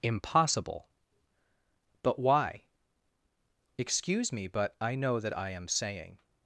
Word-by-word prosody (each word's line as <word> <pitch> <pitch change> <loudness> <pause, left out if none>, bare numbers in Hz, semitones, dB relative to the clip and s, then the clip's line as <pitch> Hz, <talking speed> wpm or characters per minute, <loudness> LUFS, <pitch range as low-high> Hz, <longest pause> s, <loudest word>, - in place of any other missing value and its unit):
"Impossible!" 130 - +2 1.1
"But - - +1
why?" 135 +3 +3 1.1
"Excuse 185 - 0
me, 100 -5 -5
but 100 +2 -2
I 115 +3 -1
know 130 -3 0
that 110 -1 -4
I 95 0 -4
am 90 -1 -10
saying. 100 +4 -2
115 Hz, 110 wpm, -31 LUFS, 100-135 Hz, 1.1 s, why